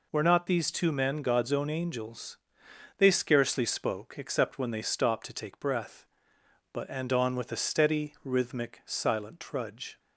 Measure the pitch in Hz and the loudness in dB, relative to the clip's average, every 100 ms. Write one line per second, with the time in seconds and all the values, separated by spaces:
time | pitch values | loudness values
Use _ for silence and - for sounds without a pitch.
0 | _ 151 160 175 175 175 - - 170 143 | _ 2 4 4 4 0 0 0 0 2
1 | 135 151 127 120 120 143 147 156 175 127 | 0 0 2 2 2 0 0 -2 -4 -6
2 | 110 113 - - _ _ - - - _ | -8 -12 -14 -16 _ _ -20 -20 -20 _
3 | 196 180 - 143 135 - 120 - 123 95 | 4 4 4 4 4 0 -2 -2 -2 -4
4 | - - 135 - 131 - 123 110 - - | -8 -14 -4 0 0 0 -4 -4 -4 0
5 | 127 113 - - 107 - 143 127 110 - | 2 0 -6 -10 -10 -6 -4 -4 -6 -18
6 | _ _ _ _ _ _ _ 120 139 139 | _ _ _ _ _ _ _ -8 -6 -6
7 | 127 127 127 127 120 - - - 151 156 | 0 2 2 0 -4 -6 -2 2 2 2
8 | 147 _ 135 127 123 127 120 - - - | -4 _ -2 0 0 -4 -6 -10 -10 -4
9 | 135 110 107 170 - 135 110 113 - - | -2 -2 -4 -14 -8 -6 -8 -10 -16 -16
10 | _ | _